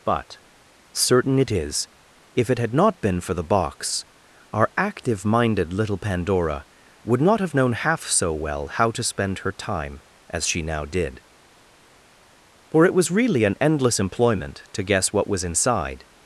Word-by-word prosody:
But, - - -3 0.5
certain 130 +2 +4
it 135 -3 +1
is, 75 -8 -2 0.5
if 125 0 0
it 125 -2 +1
had 115 -1 -2
not 215 +10 +3
been 95 -6 -1
for 95 - -4
the 90 0 -5
box, 75 - -1 0.5
our - - +2
active 130 - -2
minded 105 -6 +1
little 105 0 -2
Pandora 90 -6 -2 0.4
would 120 +5 +1
not 210 +8 +5
have 190 -5 -3
known 130 -3 +3
half 160 +7 -1
so 80 - +3
well 75 -2 -6
how 115 +9 +1
to 115 +1 -6
spend 100 -3 -2
her - - -4
time 70 -2 -8 0.3
as - - -2
she 90 - +1
now 80 -2 -5
did. 75 -5 -5 1.5
For 160 +2 +6
it 185 - +4
was 180 -2 +3
really 210 - +3
an 100 -2 +3
endless 140 -8 +3
employment 95 - -1
to 105 - -4
guess 95 -1 +2
what - - 0
was 100 -3 -2
inside. 75 -6 0
105 Hz, 165 wpm, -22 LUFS, 90-130 Hz, 1.5 s, For